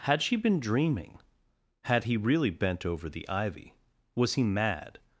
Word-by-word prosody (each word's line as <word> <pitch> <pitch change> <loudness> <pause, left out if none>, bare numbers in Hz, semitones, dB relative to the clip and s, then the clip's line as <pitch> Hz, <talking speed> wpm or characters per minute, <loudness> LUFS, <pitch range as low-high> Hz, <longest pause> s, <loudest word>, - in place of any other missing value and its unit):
Had 145 +1 +4
she 245 - +2
been 215 -5 +3
dreaming? 135 +3 0 0.6
Had 120 -2 +2
he 120 0 +1
really 130 +5 +3
bent 90 0 -2
over 85 -1 -4
the 80 +1 -10
ivy? 95 -4 -4 0.4
Was 120 -1 +2
he 135 - +1
mad? 105 -6 0
110 Hz, 160 wpm, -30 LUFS, 95-140 Hz, 0.6 s, Had